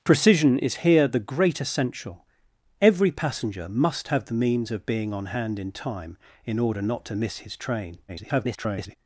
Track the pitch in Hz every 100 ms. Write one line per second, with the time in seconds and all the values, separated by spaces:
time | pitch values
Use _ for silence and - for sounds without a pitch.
0 | - 160 214 175 151 120 127 - 170 165
1 | 139 120 104 135 185 - 139 - 127 -
2 | 101 90 _ _ _ _ _ _ 208 180
3 | 196 - 151 - 113 95 85 110 165 -
4 | - 139 - 117 123 120 113 107 - 110
5 | 107 101 98 123 113 101 95 - 127 98
6 | 82 87 _ _ - 110 117 101 101 120
7 | - 104 110 - - - - 113 87 85
8 | - 87 98 135 131 - 110 101 - -